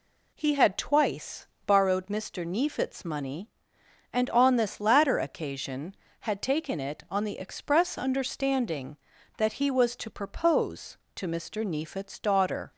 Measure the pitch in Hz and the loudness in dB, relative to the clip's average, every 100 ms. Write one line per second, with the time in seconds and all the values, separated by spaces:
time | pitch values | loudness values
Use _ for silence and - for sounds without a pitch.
0 | _ _ _ _ 302 285 226 - - 294 | _ _ _ _ 0 4 4 4 2 4
1 | 247 151 - - - _ - 196 190 185 | 4 -2 -12 -16 -18 _ 4 4 6 0
2 | 185 208 - - 170 196 285 - 196 - | 0 -6 -4 -6 -4 -2 -2 -2 -4 -4
3 | 170 151 135 147 214 _ _ _ _ _ | -6 -4 -4 -8 -10 _ _ _ _ _
4 | _ 247 247 233 262 247 214 - 208 262 | _ -4 2 4 4 4 0 0 4 4
5 | 311 202 143 - 147 139 - 131 160 - | 4 2 -2 -4 -6 -6 -6 -6 -8 -12
6 | _ _ - 202 - 302 311 170 139 147 | _ _ -4 -2 0 -2 0 -4 -4 -8
7 | - 196 214 - 185 - - 294 359 - | -6 -4 -2 -6 -10 -12 2 2 2 -2
8 | 262 262 254 - 269 269 214 151 131 139 | -2 -2 -2 -2 0 0 -2 -4 -6 -14
9 | _ _ _ - 214 - 285 254 240 - | _ _ _ -2 -2 0 0 2 2 0
10 | - - 202 - 339 285 127 82 - - | -12 -8 -8 0 2 4 0 -6 -14 -20
11 | _ - 180 165 - 214 220 151 160 190 | _ -8 -4 -4 -6 -6 -2 -4 -4 -8
12 | 196 - 214 196 185 113 87 | -10 -4 0 2 2 -2 -6